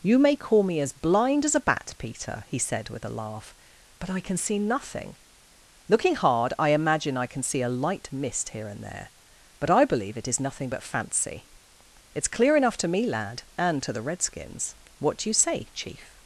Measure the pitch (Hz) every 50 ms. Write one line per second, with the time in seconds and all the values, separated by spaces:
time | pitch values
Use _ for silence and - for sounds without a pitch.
0 | - 185 233 262 285 285 294 - - - 220 214 196 185 170 156 143 135 - -
1 | - 165 180 208 240 262 277 294 285 302 311 294 - - 135 - - - - -
2 | - 113 - - - - - 117 - - - 123 - - 123 110 107 - 117 113
3 | - 110 117 113 110 107 107 110 - - - - - - - - - - - -
4 | 180 185 185 185 - - 190 175 - - 208 202 208 208 240 277 - - - -
5 | - - - - - - - - - - - - - - - - - - 196 233
6 | - 370 311 - - 147 120 117 120 127 - - 156 151 147 151 160 160 156 156
7 | - 151 131 127 123 123 - 139 127 - - 139 123 120 123 123 139 165 196 -
8 | - - 139 135 143 123 - - - - - 110 107 104 104 110 107 101 98 98
9 | 95 - - - - - - - - - - - 147 151 180 233 294 269 160 120
10 | 98 98 107 113 - 131 120 - 131 139 - - 139 123 123 - - - - 123
11 | 104 - - - - - - - - - - - - - - - - - - -
12 | - - - 147 - - - - 240 285 302 302 262 240 - - - 170 175 196
13 | 240 226 120 110 107 101 117 - - - - - 175 180 160 139 - - 113 113
14 | 110 139 175 - - - - 82 73 - - - - - - - - - - -
15 | - 151 - - - 220 220 - - 339 330 - - - - - - - - -
16 | - - - - -